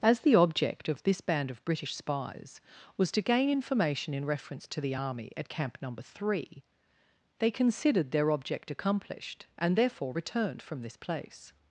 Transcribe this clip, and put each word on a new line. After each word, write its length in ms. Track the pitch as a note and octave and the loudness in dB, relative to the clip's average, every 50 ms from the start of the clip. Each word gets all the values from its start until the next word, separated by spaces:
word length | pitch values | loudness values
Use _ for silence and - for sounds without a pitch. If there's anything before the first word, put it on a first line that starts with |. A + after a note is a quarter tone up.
| - | 6
As 180 | A3 A#3+ - | 6 4 6
the 120 | - D4+ B3+ | 6 6 8
object 560 | F3+ F3 E3+ D#3+ - D3 A#2 - _ - - | 8 8 6 4 0 0 0 -2 _ -4 -4
of 140 | D3 - _ | -4 0 _
this 180 | G3 F#3+ - | 0 0 2
band 300 | - - E3 D3 C#3 B2+ | 0 -2 0 0 -2 -4
of 120 | B2+ - _ | -6 -6 _
British 320 | - E3 - - - - | -2 -2 -2 -2 -8 -10
spies 640 | - - - C#3+ C#3 B2+ A2 - - - - - - _ - - - - - _ | -6 -4 -2 -2 -2 -4 -6 -10 -12 -16 -16 -20 -20 _ -20 -20 -20 -20 -12 _
was 140 | - F#3+ - | 0 0 2
to 100 | - G#3+ | 2 -2
gain 300 | F#3 - A#3+ B3 C4+ C#4+ | 2 2 2 2 2 2
information 640 | C#4+ C#4 B3+ - C4+ A#3 F3 D3+ C#3 - - - C#3+ | 0 0 0 0 0 2 2 2 0 -2 -4 -4 -4
in 100 | C#3 C#3+ | -4 -2
reference 420 | C#3+ D3+ C#3 - - C#3+ C#3+ - | -2 -2 -2 -4 -10 -12 -12 -10
to 120 | - - D#3+ | -8 -6 -4
the 160 | C#3 C3+ C3 | -4 -2 -4
army 380 | C3 C3+ C3+ B2+ A#2+ A2 - - | -2 -4 -4 -4 -6 -8 -10 -10
at 120 | - - _ | -10 -10 _
camp 300 | - - D3 B2 _ - | -4 -4 -4 -4 _ -8
number 200 | - C3 A#2+ - | -10 -10 -10 -10
three, 600 | - - - - G3+ G#3 G#3 E3+ - - - C#3 _ _ _ _ _ _ _ _ _ _ _ _ _ _ _ _ | -14 -16 -12 -6 -4 -2 -2 -2 -4 -8 -16 -20 _ _ _ _ _ _ _ _ _ _ _ _ _ _ _ _
they 100 | - A#3 | 0 0
considered 600 | A3+ - B3+ B3 A3 - - D4+ B3+ F#3+ D3+ C3 | 2 4 2 2 2 2 2 2 2 2 0 0
their 180 | C#3 D3+ D3+ D#3 | 0 0 2 2
object 400 | D3+ D3 - - D#3 - - - | 0 0 -2 -6 -8 -8 -6 -10
accomplished, 760 | D3 - - G3 G#3 G3+ - - - - - - - _ - _ _ | -10 -4 -2 0 0 0 -4 -8 -14 -12 -12 -16 -16 _ -20 _ _
and 200 | - E3+ F3 F#3 | -2 0 2 2
therefore 360 | G#3+ B3 B3 - - C#3+ C3 | 2 2 0 -2 -4 -8 -4
returned 500 | B2 E3 - - - A#2+ A2+ E3 C3 - | -4 -6 -8 -4 -4 -4 -4 -4 -6 -10
from 220 | - - D#3+ C3 | -10 -10 -8 -8
this 140 | A#2 A2+ - | -8 -10 -12
place. 560 | _ - - E3 D3 - - - - - - _ _ _ _ | _ -8 -6 -6 -6 -8 -12 -18 -20 -20 -20 _ _ _ _